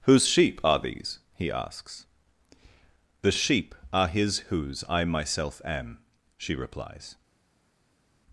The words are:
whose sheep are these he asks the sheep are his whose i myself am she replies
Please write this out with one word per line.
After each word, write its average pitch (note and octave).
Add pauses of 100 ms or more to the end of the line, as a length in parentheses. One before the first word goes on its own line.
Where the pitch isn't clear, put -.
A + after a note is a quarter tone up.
whose C3
sheep -
are D2+
these - (160)
he E2
asks - (1160)
the G2
sheep - (160)
are F#2
his G#2
whose C#2+
i E2+
myself D#2
am C2 (380)
she -
replies - (1160)